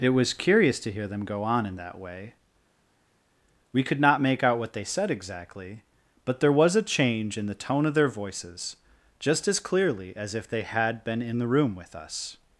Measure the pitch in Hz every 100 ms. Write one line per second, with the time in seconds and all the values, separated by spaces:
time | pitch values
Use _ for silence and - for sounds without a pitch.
0 | 127 131 123 - - 208 165 - 113 101
1 | 104 104 101 104 107 120 104 92 87 92
2 | 92 90 107 _ _ _ _ _ _ _
3 | _ _ _ _ _ _ _ 127 135 143
4 | 143 143 135 131 127 120 113 110 98 -
5 | 202 117 90 90 87 98 92 110 _ _
6 | _ _ - 127 147 143 170 208 214 -
7 | 127 110 107 107 104 101 - 143 151 151
8 | 143 107 101 - 87 87 - - _ _
9 | _ _ 135 156 - 190 - 185 190 104
10 | 92 104 104 110 - 113 101 113 113 117
11 | - 113 120 120 120 135 139 92 85 80
12 | 80 - - - _